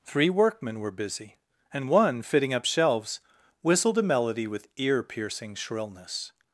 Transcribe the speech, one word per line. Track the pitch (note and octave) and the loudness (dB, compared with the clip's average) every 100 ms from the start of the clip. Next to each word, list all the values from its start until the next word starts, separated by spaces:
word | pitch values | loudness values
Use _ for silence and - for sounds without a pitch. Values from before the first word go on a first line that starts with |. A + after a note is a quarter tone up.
Three | - C#3+ D#3+ | -2 2 2
workmen | F#3 A3 - B2 A2 | 4 2 0 -10 -6
were | G#2+ | -8
busy, | F#2+ G2+ - G#2+ _ _ _ _ | -6 -8 -8 -14 _ _ _ _
and | C#3+ C3 | -8 4
one, | F3 G#3 B2 | 4 4 0
fitting | - D3+ C3+ | 2 2 2
up | B2 - | 0 0
shelves, | - D#3+ A#2 G#2+ - _ _ _ _ | 2 4 2 -2 -14 _ _ _ _
whistled | D#3+ F3 A3+ A3 | 2 4 4 2
a | |
melody | G3+ C3 A#2 A2+ A2 | 2 2 2 -2 -4
with | G#2 - - | -6 -10 -4
ear | C3+ C3 | 2 2
piercing | A2 - G#2+ - G#2+ G2+ | 0 -6 -6 -8 -10 -12
shrillness. | - A2 G#2+ F#2+ F2+ - - _ _ | -8 -6 -6 -10 -12 -12 -12 _ _